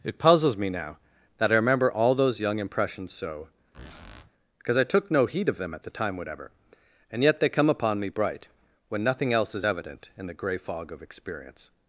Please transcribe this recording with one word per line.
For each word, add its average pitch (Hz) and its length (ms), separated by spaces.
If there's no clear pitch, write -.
It - 140
puzzles 156 400
me 98 140
now, 78 260
that 107 140
I 110 40
remember 123 360
all 120 240
those 131 240
young 104 180
impressions 98 560
so, 78 360
because 120 200
I 131 60
took 196 260
no 139 160
heed 175 220
of 110 100
them 87 160
at 78 80
the - 80
time 101 260
whatever; 76 360
and 113 120
yet 151 180
they 147 100
come 151 180
upon 110 320
me 98 80
bright, 92 400
when 107 160
nothing 127 300
else 110 240
is 101 100
evident 85 540
in 95 80
the 87 80
gray 92 240
fog 85 340
of 80 100
experience. 71 680